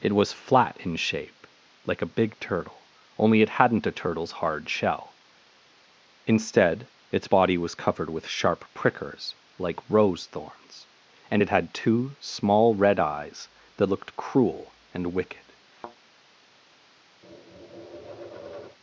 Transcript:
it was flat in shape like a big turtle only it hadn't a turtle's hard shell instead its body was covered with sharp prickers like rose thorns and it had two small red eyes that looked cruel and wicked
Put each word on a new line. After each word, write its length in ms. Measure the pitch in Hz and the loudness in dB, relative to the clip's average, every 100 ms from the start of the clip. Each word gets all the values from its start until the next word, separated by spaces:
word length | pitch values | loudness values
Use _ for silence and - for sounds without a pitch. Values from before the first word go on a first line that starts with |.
it 140 | 101 | 2
was 180 | 101 98 | 2 0
flat 440 | - - 127 113 - | -2 4 4 4 -2
in 160 | 95 | -6
shape 500 | 80 - 73 - _ - _ _ _ | -4 -4 -6 -10 _ -20 _ _ _
like 160 | - 92 | -6 -4
a 140 | 82 | -4
big 240 | - 110 - | -2 -2 -4
turtle 480 | - 90 - - _ _ _ - | -6 -4 -6 -18 _ _ _ 0
only 240 | 107 110 | 4 6
it 160 | 107 - | 4 4
hadn't 240 | 123 110 | 4 4
a 60 | 95 | -2
turtle's 400 | - 92 82 82 | -4 -6 -4 -6
hard 360 | - 82 76 73 | -4 -4 -4 -8
shell 480 | - 101 76 - _ _ _ _ _ _ _ _ _ _ _ | -2 -2 -2 -8 _ _ _ _ _ _ _ _ _ _ _
instead 640 | - 110 110 117 90 80 123 _ _ | 0 0 4 4 4 2 -10 _ _
its 160 | 98 | -4
body 320 | - 98 92 90 | 2 4 4 2
was 180 | 85 | -2
covered 340 | - - - 80 | -2 -4 -2 -6
with 160 | 80 | -8
sharp 380 | - - 92 82 - | -8 -2 -2 -2 -8
prickers 600 | - 127 - 71 - - - _ - | -2 -2 -2 -14 -12 -16 -16 _ -8
like 320 | 87 82 - | -6 -6 0
rose 380 | 107 104 87 - | 2 4 0 -10
thorns 640 | 78 73 - - - - _ _ _ - | -14 -14 -20 -20 -20 -20 _ _ _ -4
and 120 | 104 | 0
it 100 | 101 | 2
had 220 | 95 85 | 0 -2
two 440 | - 120 117 131 139 | -2 0 2 0 -10
small 560 | - - 104 104 117 | -14 -4 2 4 4
red 240 | 101 101 98 | 4 4 4
eyes 520 | 78 73 73 - - _ _ - | 0 -4 -10 -16 -20 _ _ -2
that 100 | 98 | -2
looked 300 | 98 - - | -2 -6 -14
cruel 580 | - 139 110 95 - _ _ | -2 2 2 0 -14 _ _
and 200 | 92 87 | -8 -4
wicked 400 | 92 90 - - _ _ _ - _ _ _ _ _ _ _ _ _ _ _ _ _ 117 - 113 113 - 113 - - - - 349 - - - - - | -4 -6 -14 -20 _ _ _ -20 _ _ _ _ _ _ _ _ _ _ _ _ _ -20 -20 -20 -20 -20 -20 -18 -20 -18 -18 -16 -16 -16 -16 -16 -20